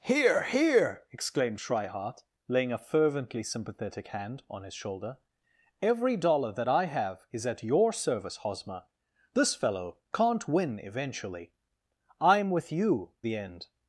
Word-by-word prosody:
"Hear, 295 - +5
hear!" 330 - +4
exclaimed 115 -5 -1
Schryhart, - - -4 0.2
laying 125 0 +1
a 115 - -1
fervently 140 -3 +1
sympathetic 110 -1 -7
hand 125 +7 -8
on 95 - -10
his 95 - -13
shoulder. 105 +5 -8 0.6
"Every 240 +4 +3
dollar 155 - +2
that 120 +3 -2
I 180 - +4
have 95 - -4
is 120 0 -6
at 115 -2 -4
your 215 - +5
service, 230 +1 -2
Hosmer. - - -7 0.5
This - - +5
fellow 90 -3 -3 0.2
can't 225 -3 +2
win 150 - +1
eventually. 100 -7 -7 0.7
I'm 195 +4 +6
with 170 -3 -1
you 195 +7 +1
the 115 -1 -2
end." 90 -4 -11
130 Hz, 140 wpm, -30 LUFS, -, 0.7 s, I'm